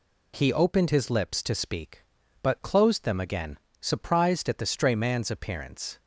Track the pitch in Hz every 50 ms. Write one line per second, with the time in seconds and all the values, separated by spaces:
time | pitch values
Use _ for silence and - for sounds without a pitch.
0 | _ _ _ _ _ _ - - 143 135 - - 170 180 - 196 180 156 147 143
1 | - - 120 110 90 - - - - - 110 - - _ 101 85 78 _ - -
2 | _ _ _ _ _ _ _ _ - 131 123 _ - - - 196 214 233 214 -
3 | - - 98 92 95 90 101 87 80 78 73 - _ _ _ _ - - - -
4 | - - 175 170 175 180 180 156 - - 113 - 110 - - - - 135 120 107
5 | 113 123 123 120 113 - 113 - - - 90 78 67 - - - - - - _
6 | _